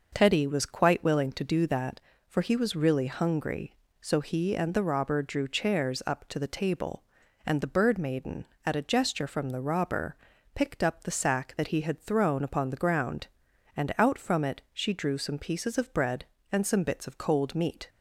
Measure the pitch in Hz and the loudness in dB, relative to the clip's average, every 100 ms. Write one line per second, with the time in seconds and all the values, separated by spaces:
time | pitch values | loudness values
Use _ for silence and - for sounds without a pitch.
0 | _ - 202 160 139 143 - - 175 180 | _ 4 6 6 2 -2 -4 4 4 4
1 | 165 151 135 - 139 160 165 131 131 - | 2 2 0 -4 0 0 2 0 -2 -8
2 | _ _ _ - - 233 226 160 160 147 | _ _ _ -2 0 0 0 4 4 4
3 | 131 - 170 160 - - - _ _ _ | 0 0 0 0 -2 -6 -8 _ _ _
4 | - 156 - 165 180 - 165 196 185 139 | -2 0 0 -2 0 0 0 0 0 0
5 | 139 147 143 147 135 - 208 190 131 131 | 0 -2 -2 -4 -4 -2 0 0 -2 -4
6 | - 143 - 147 139 - 196 180 - - | -6 -6 -8 -6 -6 -4 -2 -2 -4 -8
7 | _ _ _ _ - 151 135 185 220 190 | _ _ _ _ -2 -2 0 2 2 2
8 | 143 131 - - - _ - 147 143 247 | -2 -4 -6 -10 -12 _ -4 -4 0 2
9 | 262 - 143 151 139 127 135 170 175 - | 2 -4 -4 -4 -4 -4 -2 -2 0 -2
10 | 80 - - _ _ - 285 - 165 - | -4 -10 -20 _ _ -4 -4 0 -2 -2
11 | - - 151 131 135 - 156 160 151 143 | -8 -2 0 0 -2 -6 -2 -2 -2 -6
12 | - 214 190 135 139 151 135 147 175 165 | -2 2 2 2 0 -2 -2 0 0 0
13 | 120 - - _ _ _ _ - 143 - | -2 -6 -10 _ _ _ _ -4 -2 2
14 | 233 269 - 170 143 - _ - - 190 | 2 2 0 0 0 -4 _ -6 -4 -2
15 | 147 139 - 147 - 170 233 233 240 - | -2 -2 -4 -6 -4 -4 -2 -2 -2 0
16 | 127 127 - _ _ 202 202 208 165 - | 0 -2 -8 _ _ 0 2 0 0 -4
17 | - - - 147 139 156 170 - - _ | -8 -6 0 2 0 -2 -2 -4 -18 _